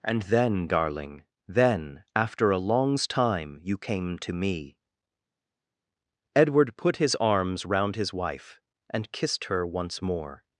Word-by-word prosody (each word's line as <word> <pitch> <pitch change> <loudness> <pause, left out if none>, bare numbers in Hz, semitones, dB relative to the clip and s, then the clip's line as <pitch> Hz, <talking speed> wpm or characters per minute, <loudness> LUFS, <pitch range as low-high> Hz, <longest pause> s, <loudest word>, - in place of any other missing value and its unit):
And 110 0 -1
then, 105 -3 +2
darling, 75 -4 -2 0.2
then 105 - +2
after 110 -2 +2
a 95 - +3
longs 130 +8 +2
time 90 - -1
you 100 +2 -3
came 90 -5 -5
to - - -6
me." 85 -6 -4 1.6
Edward 150 -1 +6
put 175 -1 +1
his 150 -6 +3
arms 95 -5 +1
round 100 +2 0
his 100 -3 -2
wife, 90 -3 -7 0.3
and 110 0 -5
kissed - - -2
her 90 -1 -1
once 90 0 -5
more. 80 -7 -5
95 Hz, 135 wpm, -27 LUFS, 85-115 Hz, 1.6 s, Edward